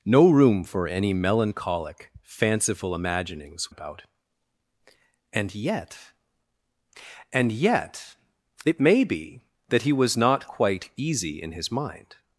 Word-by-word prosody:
No 160 +7 +8
room 130 - +6
for 90 0 -4
any 95 +3 -1
melancholic, 95 -2 -2
fanciful 110 -4 -1
imaginings 85 -2 -5
about. - - -15 1.3
And 100 -4 -2
yet 105 - -5 1.4
and 125 -3 +2
yet 110 - -1 0.5
it 160 0 +1
may 210 - +6
be 115 - -8 0.2
that 120 -1 +2
he 145 +1 +2
was 130 -4 +2
not 130 +4 +2
quite 95 -3 -2
easy 130 - -4
in 80 0 -10
his 85 0 -6
mind. - - -7
105 Hz, 115 wpm, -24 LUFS, 90-130 Hz, 1.4 s, No